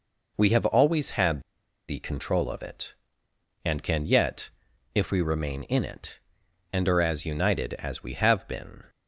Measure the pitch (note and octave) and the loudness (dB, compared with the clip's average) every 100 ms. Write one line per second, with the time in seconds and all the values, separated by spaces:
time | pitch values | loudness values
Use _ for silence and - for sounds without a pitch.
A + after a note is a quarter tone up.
0 | _ _ _ - G#2 A2+ F#2 A#2+ D3 E3 | _ _ _ 2 4 4 4 4 4 2
1 | C3+ - F2+ D2 - _ _ _ - C#2+ | -2 0 0 0 -6 _ _ _ -10 -8
2 | - C#2+ - F#2 B1 A1+ - - - - | -4 -6 0 0 0 -4 -10 -10 -12 -14
3 | _ _ _ _ _ _ E2+ D2 - D#2+ | _ _ _ _ _ _ -4 -2 0 -2
4 | D2+ B2 D2 - - _ _ _ _ G#2+ | 2 2 2 -4 -12 _ _ _ _ -2
5 | F#2+ F#2+ D#2+ D#2+ D2 C#2 C#2 B2+ C2 G1+ | 0 0 0 0 -2 -6 -2 -2 -2 -8
6 | - - _ _ _ _ _ F#2 F#2 F2 | -12 -12 _ _ _ _ _ 0 2 2
7 | E2+ D2+ D#2 D2+ F#2+ D2 B1+ - C#2+ C#2 | 2 0 -2 0 0 0 -2 -6 -6 -6
8 | - C2 A2+ A2 - A1 - - - _ | -8 0 2 2 -2 -10 -10 -18 -20 _